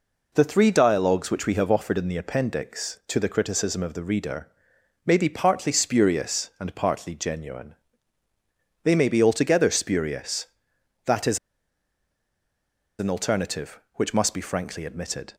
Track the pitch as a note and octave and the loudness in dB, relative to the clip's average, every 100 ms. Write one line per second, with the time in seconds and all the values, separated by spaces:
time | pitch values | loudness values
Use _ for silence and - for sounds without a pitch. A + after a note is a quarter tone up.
0 | _ _ _ - D3 G3 A3 F3+ B2 G2+ | _ _ _ 2 2 4 4 6 4 4
1 | F#2 F#2 - G#2+ - G2 F#2+ G#2+ - F#2+ | 2 2 0 -4 -2 0 2 0 0 -4
2 | F2+ F2 - C3+ B2+ D#2+ - - - - | -2 -6 -4 -4 -2 -4 -8 -10 -12 -12
3 | - A#2 G2 - G#2 F#2+ G2 F#2 F2 E2 | -6 -2 0 0 -2 -2 -2 -4 -6 -6
4 | E2+ G#2 D#2+ C#2 - _ _ _ _ _ | -2 -2 -2 -10 -12 _ _ _ _ _
5 | - F3 E3 - F#3 F#3+ - C#3+ - A#2+ | 0 2 2 2 0 2 -2 -2 2 4
6 | G2+ E2 - - - _ F#2 - G2 D#2 | 4 4 -2 -6 -8 _ -12 -2 -2 -2
7 | - D#2+ F2 D#2+ D2+ B1 C#2+ _ _ _ | -8 -8 -6 -6 -10 -12 -14 _ _ _
8 | _ _ _ _ _ _ _ _ D#3 E3+ | _ _ _ _ _ _ _ _ 0 2
9 | B2+ A2+ A2+ - C#3 E3+ C3 - - F2+ | 4 6 4 4 2 4 4 0 0 -2
10 | D#2 C2+ - - - _ _ _ _ _ | 0 -6 -6 -10 -10 _ _ _ _ _
11 | - A2+ B2+ G#2+ _ _ _ _ _ _ | -2 0 0 -4 _ _ _ _ _ _
12 | _ _ _ _ _ _ _ _ _ - | _ _ _ _ _ _ _ _ _ -8
13 | G2 F2+ - G#2 F2+ - D2 - _ - | -4 -2 -2 -2 -2 -6 -10 -16 _ -4
14 | A2+ G#2+ G#2 F#2 - F#2 F2 - D#2 D#2+ | 0 2 0 -4 -6 -6 -6 -10 -10 -10
15 | E2+ C#2 - | -8 -10 -10